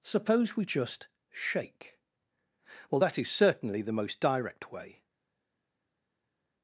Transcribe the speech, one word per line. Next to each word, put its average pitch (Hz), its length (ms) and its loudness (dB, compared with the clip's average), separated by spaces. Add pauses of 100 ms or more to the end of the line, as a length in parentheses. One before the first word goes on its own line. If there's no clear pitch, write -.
"Suppose 220 520 2
we 208 100 0
just - 440 -4 (240)
shake?" - 680 -8 (920)
"Well, 139 100 2
that 180 180 4
is 123 140 -2
certainly 113 500 2
the 110 140 -4
most 104 240 -4
direct 131 500 0
way." - 340 -16 (1600)